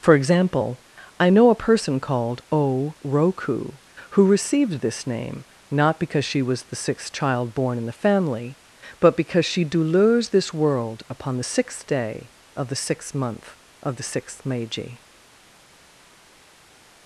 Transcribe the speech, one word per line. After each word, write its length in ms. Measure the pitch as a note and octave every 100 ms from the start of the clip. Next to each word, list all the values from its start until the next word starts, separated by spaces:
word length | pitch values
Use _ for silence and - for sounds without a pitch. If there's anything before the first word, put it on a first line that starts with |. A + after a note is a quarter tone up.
For 140 | -
example, 640 | D3+ C3+ F3 F#3 C#3 A2 B2+ _ - - -
I 100 | F3+
know 220 | G3 A#3+
a 100 | G#3+
person 380 | - A3+ - C3+
called 420 | - B2+ A#2 B2 -
O 440 | D#3 C#3 C3 D3 -
Roku, 760 | C#3+ C#3+ E3+ F#3 - A#2 - C#3+ - - -
who 140 | -
received 560 | F#3+ G3+ - C#4+ C4 C#3+
this 240 | A#2 -
name, 400 | - A#2 B2 C3+ - - -
not 300 | C#3+ D3+ D#3+
because 260 | E3 D3+
she 160 | C3+ C#3+
was 220 | B2+ B2+
the 120 | -
sixth 380 | - - - -
child 400 | - C#3+ B2 B2
born 240 | B2 B2+ A#2+
in 80 |
the 60 | A#2
family, 680 | - G#3 G3+ E3+ A#2 A#2+ C3+ - - - -
but 160 | E3
because 300 | D#3+ D#3+ F3+
she 180 | D#3 F#3+
douleurs 640 | D#3 E3+ D#3+ F3 G#3+ A#3+ A3
this 220 | G3 -
world 520 | D#3+ D3 C3+ A2+ A2+ -
upon 300 | - C#3 B2+
the 60 |
sixth 440 | B2+ - B3 -
day 460 | - C#3 A2 A2+ - _ _
of 140 | - C3
the 80 | C3
sixth 360 | - D#3 -
month 440 | C#3 B2 G#2+ - - _ _
of 140 | C#3+ A#2+
the 60 |
sixth 420 | - C3 - -
Meiji. 580 | C3+ B2+ A2+ A2+ B2 B2 _ _ _ _ _ _ _ _ - _ _ _ _ _ _ _ _ _ _ _